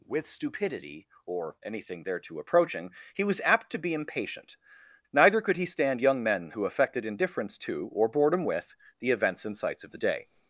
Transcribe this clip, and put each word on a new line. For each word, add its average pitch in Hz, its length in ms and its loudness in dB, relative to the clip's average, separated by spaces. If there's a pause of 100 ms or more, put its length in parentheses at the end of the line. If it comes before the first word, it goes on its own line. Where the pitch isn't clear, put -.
With 151 200 -4
stupidity, 120 800 -6 (180)
or 87 360 -6
anything 95 420 -10
thereto 85 340 -6
approaching, 92 520 0 (240)
he 196 100 -2
was 202 180 0
apt 208 300 2
to 214 60 -6
be 165 140 -4
impatient; 147 640 -8 (560)
neither 196 300 8
could 190 160 0
he 180 80 -2
stand 135 340 0
young 131 220 4
men 95 300 0
who 104 120 -4
affected 120 400 0
indifference 107 540 -4
to, 85 340 -6
or 110 160 4
boredom 151 380 2
with, 85 320 -4 (240)
the 123 100 0
events 101 340 0
and 104 140 -6
sights 78 240 -4
of 80 80 -14
the 82 80 -16
day. 82 320 -2 (220)